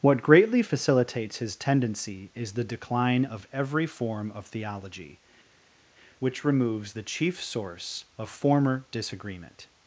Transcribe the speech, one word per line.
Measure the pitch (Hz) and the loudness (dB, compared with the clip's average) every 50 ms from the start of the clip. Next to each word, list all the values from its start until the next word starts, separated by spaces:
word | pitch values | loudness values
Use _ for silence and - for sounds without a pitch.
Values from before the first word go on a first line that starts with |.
What | - 139 139 120 - | 6 6 4 4 8
greatly | - 151 175 208 220 240 247 220 | 8 10 10 10 6 4 2 2
facilitates | - - 123 - - 139 127 120 - - 123 110 101 - | 2 -2 0 2 4 4 4 4 2 -2 -6 -6 -6 -6
his | - 120 107 - | -8 -8 -8 -8
tendency | - - 143 139 139 123 113 104 - - 110 98 95 98 95 _ | -4 0 2 2 4 2 0 -2 -6 -8 -10 -10 -12 -14 -14 _
is | 117 120 101 98 | -10 -8 -6 -4
the | 120 117 | -6 -4
decline | 101 120 113 - - 120 120 123 123 123 127 131 | -4 -6 -10 -6 -4 0 0 2 2 2 2 0
of | 135 110 101 - - - | -2 -4 -14 -14 -10 -6
every | 135 139 139 147 156 165 | -6 -4 -2 0 -2 -2
form | 160 - - 120 113 110 107 104 107 - | -2 -4 -6 -4 -4 -4 -6 -6 -8 -8
of | 107 101 | -12 -14
theology, | - - 113 107 104 101 98 92 98 87 95 85 69 - _ _ _ _ _ _ _ _ _ _ _ _ _ _ _ _ _ - - _ _ | -10 -10 -8 -8 -8 -8 -10 -12 -14 -16 -16 -16 -18 -20 _ _ _ _ _ _ _ _ _ _ _ _ _ _ _ _ _ -20 -20 _ _
which | 131 131 131 - - | -4 -4 -4 0 0
removes | 147 139 135 123 117 110 107 104 101 - | 2 2 2 2 0 -2 -4 -8 -8 -10
the | 110 | -12
chief | 107 - - - 156 180 180 - - | -10 -10 -4 -2 -2 -2 -2 -4 -12
source | - - 120 101 92 85 87 - - - - - _ _ - | -6 -6 -6 -6 -6 -10 -12 -14 -12 -12 -14 -14 _ _ -12
of | 110 - | -12 -12
former | - - - 143 143 143 139 135 131 131 131 _ | -10 -2 2 2 4 4 4 2 0 -2 -6 _
disagreement. | - 113 107 - - 92 - 104 95 90 85 - _ - - _ _ _ _ | -8 -8 -8 -8 -10 -12 -12 -12 -12 -12 -16 -18 _ -20 -20 _ _ _ _